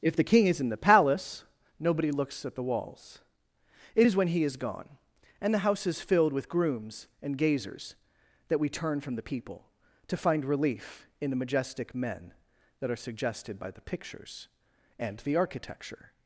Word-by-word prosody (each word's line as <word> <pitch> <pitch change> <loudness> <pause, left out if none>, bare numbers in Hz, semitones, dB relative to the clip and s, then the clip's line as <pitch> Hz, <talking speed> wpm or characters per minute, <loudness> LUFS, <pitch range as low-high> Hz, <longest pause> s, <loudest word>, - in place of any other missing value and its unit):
If 160 0 +1
the 160 - +5
king 225 +3 +7
is 175 -4 +2
in 130 -3 0
the 110 - -4
palace, 190 - +6 0.4
nobody 165 -1 +1
looks 140 -1 -3
at - - -8
the 130 - -5
walls. 125 -2 -5 0.7
It 225 +1 +8
is 235 -5 +5
when 190 -2 +3
he 165 -2 +1
is 140 -3 -2
gone, 140 +2 -8 0.4
and 205 +2 +1
the 210 -1 +1
house 205 -1 +1
is 170 -2 -1
filled 165 -6 +3
with 135 -1 -3
grooms 125 -11 -2
and 140 -1 -4
gazers, 150 -3 -1 0.5
that - - +1
we 150 -1 +1
turn 150 -1 -3
from 130 -4 -6
the 115 - -7
people 125 -1 -9 0.4
to - - -2
find 160 -5 +1
relief 145 -4 -2
in 145 -1 -3
the 130 - -2
majestic 130 -1 -3
men 105 -9 -6 0.5
that 130 -2 -4
are 120 - -2
suggested 115 -3 -6
by - - -8
the - - -22
pictures - - -11 0.5
and 110 -3 -6
the 145 +5 -2
architecture. 180 +1 -4
145 Hz, 180 wpm, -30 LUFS, 125-170 Hz, 0.7 s, It